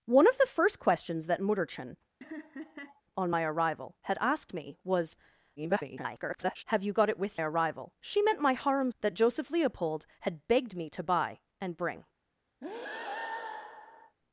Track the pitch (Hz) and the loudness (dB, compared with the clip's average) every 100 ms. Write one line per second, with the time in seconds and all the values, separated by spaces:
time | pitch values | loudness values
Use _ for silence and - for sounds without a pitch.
0 | - 247 359 523 523 - 370 - - 170 | 6 8 8 6 2 4 2 4 2 2
1 | - 165 160 170 196 202 160 - 127 - | 0 -4 0 0 2 0 -2 -4 -10 -14
2 | _ _ - 311 - 269 311 - 294 _ | _ _ -14 -14 -12 -16 -14 -16 -20 _
3 | _ - 180 170 160 156 165 151 127 _ | _ -4 0 0 0 2 0 0 -10 _
4 | - 196 233 302 - 180 143 - 185 180 | -4 0 0 0 -4 -8 -10 -12 0 0
5 | 165 - _ _ _ - 156 185 135 127 | 0 -6 _ _ _ -10 -2 -2 -2 -8
6 | 127 113 156 - - - - 214 196 196 | -8 -6 -8 -4 -4 -4 -2 -2 0 2
7 | 208 165 202 - 156 165 160 131 120 _ | 2 2 -4 -2 0 2 0 -2 -14 _
8 | - 415 415 392 285 254 277 269 262 - | -2 2 2 4 2 2 0 0 0 0
9 | 208 175 233 277 277 330 277 - 165 156 | -4 4 2 2 -2 0 0 0 -4 -4
10 | - _ - 165 - 240 247 175 160 - | -10 _ -6 -6 2 2 2 -8 -8 -6
11 | 170 175 120 107 _ _ 185 165 170 87 | 0 2 2 -6 _ _ -8 -2 -4 -4
12 | - _ _ _ _ _ 269 453 - - | -14 _ _ _ _ _ -12 -10 -10 -8
13 | - 906 932 906 906 - - - - - | -8 -8 -6 -8 -10 -12 -16 -18 -20 -20
14 | - _ _ | -20 _ _